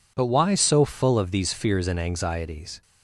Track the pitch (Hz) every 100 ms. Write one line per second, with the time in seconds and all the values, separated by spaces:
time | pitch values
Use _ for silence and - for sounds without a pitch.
0 | _ - 123 131 175 196 - 147 143 -
1 | 131 117 92 95 90 - 117 95 87 87
2 | 85 87 87 85 80 78 82 - _ _